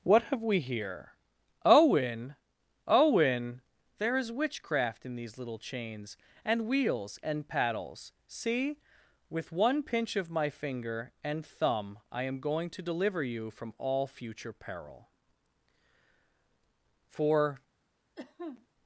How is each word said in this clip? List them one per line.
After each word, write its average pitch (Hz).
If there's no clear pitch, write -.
"What 220
have 233
we 214
here? 110
Owen! 143
Owen! 139
there 240
is 233
witchcraft 160
in 127
these 120
little 117
chains, 110
and 226
wheels, 202
and 151
paddles. 113
See! 247
with 160
one 240
pinch 233
of 170
my 156
finger 120
and 151
thumb 107
I 123
am 131
going 156
to -
deliver 175
you 113
from 113
all 135
future 113
peril." 90
"For 151